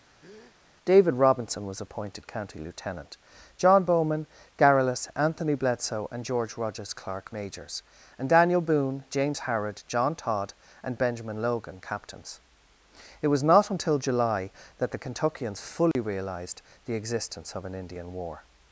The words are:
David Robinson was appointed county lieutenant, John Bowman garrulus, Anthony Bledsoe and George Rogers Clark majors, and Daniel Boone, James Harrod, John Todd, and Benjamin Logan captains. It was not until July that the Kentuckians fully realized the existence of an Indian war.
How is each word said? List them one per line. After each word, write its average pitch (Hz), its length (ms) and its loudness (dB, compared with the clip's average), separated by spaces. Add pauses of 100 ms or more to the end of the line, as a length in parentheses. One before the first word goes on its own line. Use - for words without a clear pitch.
(840)
David 175 300 8
Robinson 123 500 2
was 95 160 -8
appointed 104 440 -10
county 104 320 -10
lieutenant, 85 600 -10 (400)
John 190 260 6
Bowman 156 420 2 (320)
garrulus, 135 560 4
Anthony 156 400 0
Bledsoe 120 560 -2
and 120 140 -8
George 117 320 -2
Rogers 107 380 -6
Clark 95 400 -10
majors, 98 500 -10 (360)
and 131 120 -4
Daniel 175 320 6
Boone, 139 480 0
James 139 300 0
Harrod, 107 480 -2
John 127 260 0
Todd, 101 400 -4 (300)
and 123 140 -4
Benjamin 113 440 -2
Logan 113 380 -4
captains. - 600 -12 (800)
It 151 60 0
was 143 160 2
not 175 260 8
until 160 280 0
July 117 520 0 (280)
that 123 140 -2
the 113 60 -8
Kentuckians 123 600 -4
fully 165 400 0
realized 95 600 -6 (240)
the 117 80 -4
existence 110 640 -6
of 92 100 -8
an 92 80 -8
Indian 90 380 -10
war. 87 340 -8 (260)